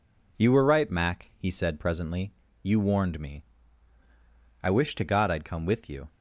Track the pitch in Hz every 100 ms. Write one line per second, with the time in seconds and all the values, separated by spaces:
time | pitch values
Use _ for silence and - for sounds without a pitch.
0 | _ _ _ - 113 135 135 156 147 87
1 | 87 90 - _ 92 - 87 76 87 85
2 | 82 87 95 _ _ _ 95 110 101 101
3 | 95 78 73 71 - _ _ _ _ _
4 | _ _ _ _ _ _ 92 101 147 -
5 | 78 101 104 80 - 85 82 110 - 69
6 | 73 _